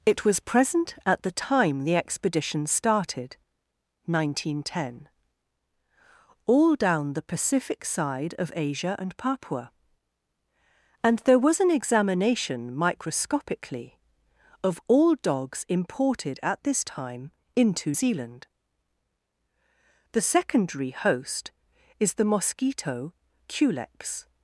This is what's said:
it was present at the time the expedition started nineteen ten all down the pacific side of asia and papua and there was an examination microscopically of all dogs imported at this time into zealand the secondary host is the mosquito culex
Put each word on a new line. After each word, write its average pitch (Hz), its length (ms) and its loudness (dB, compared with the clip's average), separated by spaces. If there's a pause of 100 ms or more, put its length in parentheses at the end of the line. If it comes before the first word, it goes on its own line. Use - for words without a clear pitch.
it - 220 2
was 208 140 4
present 269 560 0 (100)
at 190 160 2
the 190 100 -4
time 175 540 0
the 170 120 2
expedition 160 680 -2
started 160 720 -2 (720)
nineteen 151 560 -2
ten 135 460 -8 (1400)
all 302 280 6
down 156 380 2
the 151 160 -6
pacific - 560 -2
side 147 540 -4
of 165 180 -4
asia 160 420 -2
and 185 200 -6
papua 165 540 -6 (1300)
and 233 220 4
there 254 160 8
was 311 180 4
an 370 100 6
examination 196 1040 0
microscopically - 1300 -4 (640)
of 185 240 0
all 302 280 6
dogs 135 520 -4
imported 185 760 -2
at 175 220 -4
this 285 180 -2
time 127 500 -10 (220)
into 190 400 2
zealand 131 540 -4 (1600)
the - 100 0
secondary 175 720 0
host - 600 -2 (480)
is - 140 0
the 214 100 2
mosquito 180 880 -2 (340)
culex - 800 -2 (160)